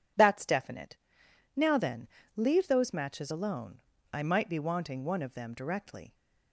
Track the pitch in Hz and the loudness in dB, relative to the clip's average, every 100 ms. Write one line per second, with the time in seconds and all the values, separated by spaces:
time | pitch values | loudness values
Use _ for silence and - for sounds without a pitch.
0 | _ - 208 196 - 143 - 120 73 - | _ 6 6 6 0 0 0 -14 -14 -20
1 | _ _ _ _ _ - 311 285 156 117 | _ _ _ _ _ 0 2 4 2 -4
2 | - - _ - 226 339 - 254 247 165 | -12 -20 _ -2 2 2 4 2 2 -2
3 | 139 - 143 160 208 147 104 101 _ _ | -6 -8 -8 -4 -4 -4 -8 -16 _ _
4 | _ 143 151 180 - 165 151 175 160 131 | _ -4 0 0 0 -4 -2 -2 -4 -6
5 | 139 190 131 - 117 117 135 196 - 101 | -4 -4 -4 -8 -10 -8 -6 -6 -8 -16
6 | - _ _ _ _ | -18 _ _ _ _